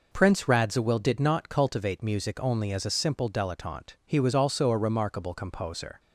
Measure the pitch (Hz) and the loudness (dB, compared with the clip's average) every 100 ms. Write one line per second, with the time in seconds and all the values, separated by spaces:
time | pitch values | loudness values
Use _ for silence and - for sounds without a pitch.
0 | _ - 190 196 - 120 113 127 110 113 | _ 4 6 6 4 4 4 0 0 2
1 | 117 123 143 160 - - 139 117 98 90 | 0 2 0 0 -2 0 0 0 -4 -2
2 | 110 104 110 - 127 113 104 98 107 - | -2 -2 -4 -4 -2 0 -2 -4 -4 -2
3 | 160 135 120 104 95 85 87 - - - | -2 -2 -2 -2 -4 -4 -8 -10 -14 -20
4 | _ 151 127 135 139 - 135 113 110 113 | _ 0 2 2 2 2 0 2 0 0
5 | 107 101 90 85 95 - 85 85 - - | -2 -4 -8 -8 -10 -8 -8 -8 -12 -16
6 | _ | _